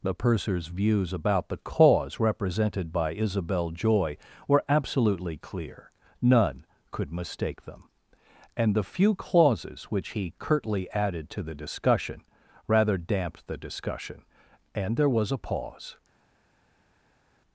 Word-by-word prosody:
The 95 -1 -1
purser's 100 -7 0
views 95 +1 0
about 85 -4 0
the - - -4
cause - - +5
represented 105 -4 0
by 80 -2 -1
Isabel 95 -3 -2
Joy 95 -3 +1 0.3
were 145 0 +5
absolutely 105 - +1
clear. - - -10 0.3
None 115 - +4 0.3
could - - -4
mistake 85 -1 -5
them, - - -16 0.7
and 110 -3 +2
the 105 -3 +1
few 200 - +3
clauses 160 - +2
which - - -4
he 95 -6 -5
curtly 110 -11 -1
added 95 -7 -2
to 100 - -5
the 80 -1 -8
discussion 75 +1 -1 0.5
rather 110 -2 +4
damped 85 -1 -4
the - - -6
discussion, - - -8 0.5
and 100 +3 -2
there 145 +1 +4
was 110 -2 +1
a 135 - -1
pause. - - -7
100 Hz, 125 wpm, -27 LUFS, 85-110 Hz, 0.7 s, cause